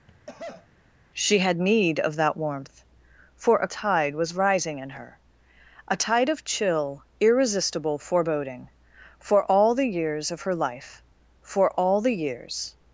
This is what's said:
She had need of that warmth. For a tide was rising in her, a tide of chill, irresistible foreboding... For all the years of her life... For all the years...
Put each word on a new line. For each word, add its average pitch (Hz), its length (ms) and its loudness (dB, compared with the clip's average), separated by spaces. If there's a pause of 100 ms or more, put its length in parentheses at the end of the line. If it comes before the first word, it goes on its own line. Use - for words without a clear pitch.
(1160)
She - 220 2
had 180 220 0
need 185 400 2
of 151 160 -2
that 156 200 0
warmth. 143 460 -8 (540)
For 233 220 2
a - 120 -2
tide 165 420 0
was 165 220 -4
rising 185 440 0
in 135 100 -10
her, 123 320 -16 (680)
a 196 80 0
tide 240 340 0
of - 140 -4
chill, 151 640 -2 (160)
irresistible 202 760 2
foreboding... 143 760 -2 (500)
For 202 240 4
all 208 300 4
the 269 120 2
years 160 460 -4
of 160 80 -10
her 190 140 -2
life... 139 460 -6 (400)
For - 380 2
all 190 220 2
the 240 140 0
years... - 600 -8 (180)